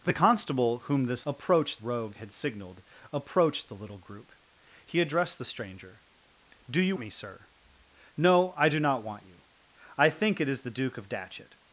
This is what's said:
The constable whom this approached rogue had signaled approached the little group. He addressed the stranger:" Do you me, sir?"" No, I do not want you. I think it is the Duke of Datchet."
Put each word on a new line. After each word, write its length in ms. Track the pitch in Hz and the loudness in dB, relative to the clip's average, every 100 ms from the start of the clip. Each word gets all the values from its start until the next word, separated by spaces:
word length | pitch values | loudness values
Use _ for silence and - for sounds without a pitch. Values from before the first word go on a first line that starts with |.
The 100 | - | 0
constable 680 | - 185 226 - 131 120 120 | 4 4 4 0 2 2 0
whom 260 | - 143 123 | 0 0 2
this 200 | 123 - | -2 -4
approached 560 | 143 - 170 151 - | -6 2 2 2 -6
rogue 340 | 110 120 110 | -4 -4 -6
had 160 | 104 101 | -10 -14
signaled 500 | - 147 104 92 92 - - - | -6 -6 -6 -14 -16 -20 -20 -8
approached 560 | 147 - 185 160 - - | -8 0 2 2 2 -10
the 60 | |
little 240 | 98 101 101 | -12 -12 -14
group. 340 | - 104 - - _ _ - - | -14 -16 -16 -20 _ _ -20 -20
He 140 | - 170 | -2 0
addressed 380 | 165 160 175 - | 2 0 0 -4
the 80 | |
stranger:" 560 | 123 - 101 92 92 - _ _ _ _ _ - - | -10 -8 -10 -12 -18 -20 _ _ _ _ _ -20 -4
Do 120 | 139 | 0
you 160 | 185 185 | 2 0
me, 100 | 110 | -6
sir?"" 380 | - 104 95 - _ _ _ _ _ - - | -10 -12 -14 -20 _ _ _ _ _ -14 2
No, 360 | 170 180 180 156 | 4 6 4 2
I 120 | 151 | 2
do 100 | 151 | 4
not 240 | 147 131 | 2 0
want 220 | 110 104 95 | -4 -10 -14
you. 160 | 87 _ _ _ _ - - | -20 _ _ _ _ -12 4
I 140 | 151 | 4
think 300 | 151 214 190 | 4 0 2
it 80 | 139 | 0
is 140 | 131 | -2
the 80 | 123 | -4
Duke 280 | 113 131 123 | -4 -4 -4
of 100 | 101 | -8
Datchet." 480 | 104 92 - 107 - _ | -8 -8 -14 -18 -20 _